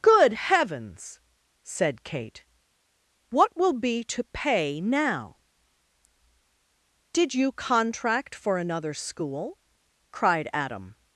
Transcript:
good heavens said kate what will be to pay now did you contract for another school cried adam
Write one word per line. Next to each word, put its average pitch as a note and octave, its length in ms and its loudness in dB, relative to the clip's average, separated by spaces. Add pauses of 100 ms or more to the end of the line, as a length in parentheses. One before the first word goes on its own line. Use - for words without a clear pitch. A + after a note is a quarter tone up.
good G4 320 8
heavens D3 840 -2 (440)
said D3 400 -2
kate A#2 420 -12 (840)
what E4+ 260 2
will F4 180 2
be A#3 320 -2
to - 180 -6
pay D#3+ 580 -2
now G#3+ 560 -2 (1800)
did E4 200 2
you C4+ 180 2
contract A3+ 840 0
for F#3+ 240 -2
another E3 360 -4
school D#3+ 640 -8 (540)
cried - 420 2
adam A2+ 420 -6 (200)